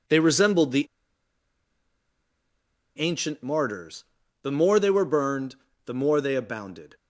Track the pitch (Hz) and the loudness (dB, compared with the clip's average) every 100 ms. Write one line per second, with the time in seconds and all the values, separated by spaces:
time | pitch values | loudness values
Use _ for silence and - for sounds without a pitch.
0 | _ 156 160 139 208 180 143 135 147 _ | _ 4 4 4 4 4 2 0 -4 _
1 | _ _ _ _ _ _ _ _ _ _ | _ _ _ _ _ _ _ _ _ _
2 | _ _ _ _ _ _ _ _ _ - | _ _ _ _ _ _ _ _ _ -4
3 | 160 170 160 147 127 156 131 98 82 - | -4 -2 -6 -8 -4 -2 -2 -4 -12 -20
4 | _ _ _ _ 135 143 175 208 196 196 | _ _ _ _ -6 0 4 4 2 2
5 | 170 151 139 139 131 - _ _ - 123 | 2 0 0 -4 -8 -12 _ _ -10 -4
6 | 143 147 139 135 117 113 98 85 73 - | 0 0 0 -4 -4 -10 -10 -16 -20 -20